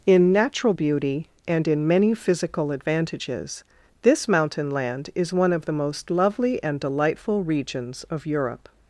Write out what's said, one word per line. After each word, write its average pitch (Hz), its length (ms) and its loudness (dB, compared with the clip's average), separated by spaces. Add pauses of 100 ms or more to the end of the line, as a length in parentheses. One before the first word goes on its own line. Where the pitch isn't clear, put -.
In 185 260 6
natural 220 400 2
beauty, 147 580 -2 (160)
and 160 220 0
in 151 200 2
many 202 280 4
physical 165 560 -2
advantages, 147 920 -4 (380)
this - 260 4
mountain 151 420 0
land 135 420 -4
is 175 200 -2
one 180 180 2
of 170 160 -2
the 160 60 -4
most 147 400 -4
lovely 208 500 0
and 147 180 -4
delightful 156 640 -2
regions 135 680 -4
of 156 160 -6
Europe. 139 420 -4 (220)